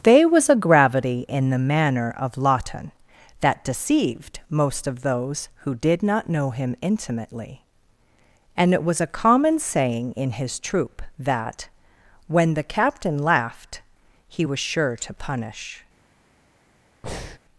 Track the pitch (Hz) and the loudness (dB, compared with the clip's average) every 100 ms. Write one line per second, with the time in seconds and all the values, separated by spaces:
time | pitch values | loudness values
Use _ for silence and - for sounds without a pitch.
0 | 226 262 330 330 - 254 180 156 135 131 | 8 8 8 4 4 2 6 6 6 2
1 | 127 123 - 139 131 131 131 151 151 127 | -2 -4 -4 -2 0 0 0 2 2 0
2 | 117 - 131 127 139 131 - - - _ | -4 -4 -8 0 2 2 -2 -12 -14 _
3 | _ _ - - 143 - - 254 - 302 | _ _ -20 -2 0 0 -6 -6 0 2
4 | 175 113 - - _ 151 143 - - 123 | 2 -4 -14 -20 _ 0 0 -2 -8 -4
5 | 139 123 127 147 - _ 143 120 151 170 | -4 -2 -4 -8 -12 _ -8 -2 0 2
6 | 208 214 - 160 139 120 127 120 175 214 | 0 -2 -2 -2 -2 -4 -6 -4 -4 -4
7 | - 117 110 - 214 - _ _ _ _ | -4 -8 -8 -12 -14 -18 _ _ _ _
8 | _ _ _ _ _ - 180 185 165 165 | _ _ _ _ _ 0 2 4 0 -2
9 | 165 - 226 247 311 320 - 156 127 117 | -4 2 4 4 4 0 0 0 0 -2
10 | 123 - 135 110 127 - - 185 131 - | -4 -4 -4 -4 -6 -8 -4 -2 -2 -6
11 | - - 135 123 - - - _ _ _ | -14 -6 -4 -2 -4 -12 -18 _ _ _
12 | _ _ - 165 165 151 - - 247 - | _ _ -2 2 2 0 -4 0 0 0
13 | 190 147 147 156 117 - - - _ _ | -4 -2 2 2 0 -10 -20 -20 _ _
14 | _ _ _ - 156 135 - 170 143 117 | _ _ _ -4 -4 -4 -4 -2 -2 -4
15 | - 196 - 131 110 - - - _ _ | -10 -10 -6 -6 -8 -12 -16 -18 _ _
16 | _ _ _ _ _ _ _ _ _ _ | _ _ _ _ _ _ _ _ _ _
17 | - - - - _ | -12 -12 -14 -18 _